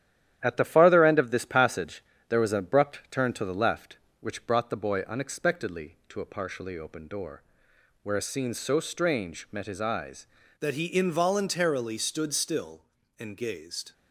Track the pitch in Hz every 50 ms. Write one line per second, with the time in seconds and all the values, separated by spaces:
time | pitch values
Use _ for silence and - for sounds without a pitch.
0 | _ _ _ _ _ _ _ _ - 127 - - 123 - - 160 170 180 175 175
1 | 160 156 156 151 135 117 117 117 - - - 131 127 117 - 98 82 73 - -
2 | _ _ _ _ _ _ 113 117 113 104 104 101 90 87 - 139 147 143 - -
3 | - _ - 135 127 123 110 - 110 95 90 95 113 107 82 - - _ - _
4 | _ _ _ _ - 110 - - - - 117 117 117 - 117 107 107 104 101 95
5 | - - 107 131 135 - - - - - - - - 101 87 85 78 78 - _
6 | _ _ - 104 87 _ - 104 95 90 - - 95 95 92 82 78 76 - 80
7 | 80 76 101 101 92 76 71 - _ _ _ _ _ _ _ _ _ _ _ _
8 | _ 101 104 101 - - - 139 131 120 107 - - - 135 160 156 - - -
9 | 170 175 151 113 95 85 80 - - _ - 104 101 107 98 87 107 113 113 92
10 | 73 67 67 - - _ _ _ _ _ _ _ 151 147 127 143 165 175 170 185
11 | 190 180 156 165 175 180 196 208 202 185 - 165 180 165 147 127 120 117 110 107
12 | - - - 156 156 151 143 - - - 165 131 90 80 80 80 _ _ _ _
13 | _ _ _ _ 120 107 101 - 117 113 101 78 78 87 - - - - _ _
14 | _ _